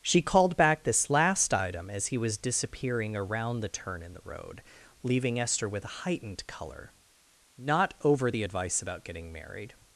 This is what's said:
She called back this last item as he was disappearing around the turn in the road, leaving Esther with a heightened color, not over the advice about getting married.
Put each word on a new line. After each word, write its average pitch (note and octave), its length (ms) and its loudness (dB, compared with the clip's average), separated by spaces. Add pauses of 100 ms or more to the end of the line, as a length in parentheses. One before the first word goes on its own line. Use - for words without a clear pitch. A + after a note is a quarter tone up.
She - 200 4
called F#3 360 4
back D#3 260 6
this - 260 2
last E3 440 4
item F#2 360 -2
as G2+ 180 -4
he B2+ 100 -2
was A2+ 200 0
disappearing A#2 760 -2
around A2+ 440 -2
the G#2+ 100 -2
turn F2+ 320 -8
in E2+ 120 -14
the E2+ 100 -16
road, E2 400 -12 (400)
leaving B2 360 2
Esther A#2 300 0
with G2 160 -4
a - 180 -10
heightened A2+ 440 -6
color, - 440 -12 (680)
not D3 360 0 (100)
over C3+ 280 4
the A2+ 140 0
advice F#2 400 -2
about F#2 220 -8
getting E2 280 -10
married. E2 420 -12 (220)